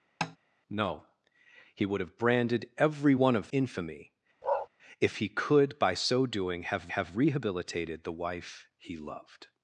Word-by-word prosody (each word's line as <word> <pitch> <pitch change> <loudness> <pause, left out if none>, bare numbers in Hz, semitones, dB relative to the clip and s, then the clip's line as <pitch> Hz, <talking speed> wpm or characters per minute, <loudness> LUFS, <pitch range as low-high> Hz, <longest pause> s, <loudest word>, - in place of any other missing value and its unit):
No; - - -3 0.7
he 105 - 0
would 100 -1 -1
have 85 -4 -9
branded 120 0 +2
every 150 -2 +5
one 130 -1 +5
of 105 - -1
infamy, 120 - -3 0.9
if - - +2
he - - -2
could, 145 -1 +3
by 95 - +4
so 125 +8 +2
doing, 90 -6 -3
have 90 -1 -4
have 95 +2 -3
rehabilitated 90 - -1
the - - -6
wife 85 +1 -8
he - - -12
loved. 75 -1 -14
100 Hz, 135 wpm, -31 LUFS, 85-130 Hz, 0.9 s, every